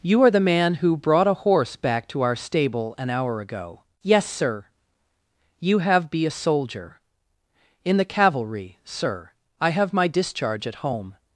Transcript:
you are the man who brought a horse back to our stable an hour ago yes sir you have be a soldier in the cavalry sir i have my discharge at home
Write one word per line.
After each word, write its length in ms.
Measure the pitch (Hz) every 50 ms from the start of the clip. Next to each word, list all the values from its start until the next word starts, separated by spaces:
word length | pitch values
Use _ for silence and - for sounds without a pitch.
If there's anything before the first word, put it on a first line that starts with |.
| -
you 200 | 175 208 240 262
are 80 | 247
the 80 | 196 202
man 360 | 190 180 170 170 170 170 175
who 220 | 147 180 170 165
brought 300 | 151 - 156 156 165 196
a 80 | 202 190
horse 400 | - - 208 196 165 123 - -
back 320 | _ - 131 117 117 -
to 140 | - - 143
our 140 | 127 123 120
stable 600 | - - - - 160 143 135 113 120 113 113 -
an 140 | - 131 127
hour 280 | 123 127 131 123 113 107
ago 440 | 104 98 117 98 87 85 87 - _ _ _ _
yes 240 | _ 185 214 208 196
sir 400 | - - - 165 127 110 104 101 _ _ _ _ _ _ _ _ _ _ _ _ _ _ _ _ _ _ _
you 180 | 170 180 208 208
have 300 | 165 196 185 180 170 151
be 160 | - 160 160
a 60 | 156
soldier 680 | - - - 165 151 143 135 120 - 104 87 85 - _ _ _ _ _ _ _ _ _ _ _ _ _ _ _ _ _ _
in 120 | 180 190
the 80 | 196 190
cavalry 720 | 190 - 208 202 190 147 131 113 107 110 104 95 92 - _ _
sir 460 | - - - 170 135 101 90 82 - _ _ _ _ _ _
i 100 | 160 165
have 240 | 151 196 202 185 196
my 140 | 196 180
discharge 580 | 180 143 180 185 - - - 139 113 110 107 -
at 100 | 120 107
home 400 | - - 143 123 110 98 95 101 _ _ _ _